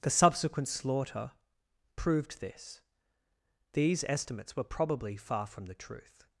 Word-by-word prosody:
The 145 - +1
subsequent 160 -3 +6
slaughter 135 +1 -2 0.6
proved 155 -4 0
this - - -11 0.9
these 160 +4 +4
estimates 125 -5 -3
were - - -1
probably 145 -10 -2
far 105 0 -3
from 100 -2 -13
the 95 0 -12
truth. - - -15
135 Hz, 120 wpm, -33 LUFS, 110-155 Hz, 0.9 s, subsequent